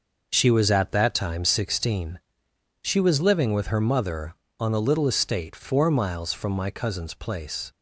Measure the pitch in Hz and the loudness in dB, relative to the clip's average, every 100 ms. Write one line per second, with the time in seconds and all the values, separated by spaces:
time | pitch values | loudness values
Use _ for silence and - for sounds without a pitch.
0 | _ _ _ - 127 113 104 98 95 104 | _ _ _ 2 4 4 4 4 2 2
1 | 120 - 92 85 87 - 98 - 120 101 | 0 0 -4 -2 0 -2 -2 -4 -2 -2
2 | 82 90 _ _ _ _ _ _ - 196 | -4 -8 _ _ _ _ _ _ -2 2
3 | 180 143 185 185 120 104 - 110 110 135 | 2 2 2 2 2 0 0 0 2 0
4 | 95 80 78 - _ _ 110 110 110 156 | -2 -6 -8 -12 _ _ -2 0 2 2
5 | 143 - - 101 80 - - 131 165 139 | 2 0 -2 -4 -4 -14 -2 0 2 2
6 | 98 85 85 - 104 95 95 - 117 90 | 0 -4 -6 -4 -2 -2 -4 -4 -4 -4
7 | 82 - - 92 76 - - _ | -8 -8 -8 -8 -8 -10 -10 _